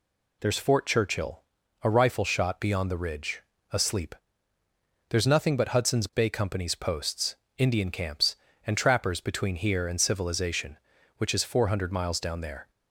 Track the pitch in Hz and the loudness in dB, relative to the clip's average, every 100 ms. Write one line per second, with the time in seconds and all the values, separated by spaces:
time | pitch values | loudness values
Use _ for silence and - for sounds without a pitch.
0 | _ _ _ _ 104 - - 135 - 117 | _ _ _ _ -2 0 4 2 4 0
1 | 104 - 69 - _ _ _ _ 113 110 | 2 -2 -4 -8 _ _ _ _ 2 6
2 | 127 - 101 - 92 - 104 98 95 90 | 4 2 0 0 0 0 0 0 0 -2
3 | 87 76 - - _ _ _ 104 - 104 | -4 -6 -8 -10 _ _ _ -2 0 -2
4 | 80 - _ _ _ _ _ _ _ _ | -4 -12 _ _ _ _ _ _ _ _
5 | _ 117 123 151 170 135 110 127 113 123 | _ 2 4 4 2 0 2 2 2 0
6 | 101 - 113 - 98 92 85 - - 78 | 0 0 0 0 -4 -2 -4 -4 -4 -4
7 | - - - - _ - 131 113 92 - | -6 -4 -6 -6 _ 0 0 2 -2 -4
8 | 82 73 - - _ _ - 107 135 123 | -8 0 -2 -2 _ _ -4 2 4 4
9 | 98 87 - - 101 85 104 95 87 87 | 2 -2 -4 -2 -4 0 0 0 -2 0
10 | - 101 87 87 90 - 78 76 _ _ | 0 0 -2 -2 -2 -2 -6 -16 _ _
11 | _ _ 110 - - 127 104 104 90 92 | _ _ -2 -2 0 2 2 0 -2 -2
12 | 87 85 85 85 80 69 - _ _ | -2 -4 -4 -6 -8 -10 -16 _ _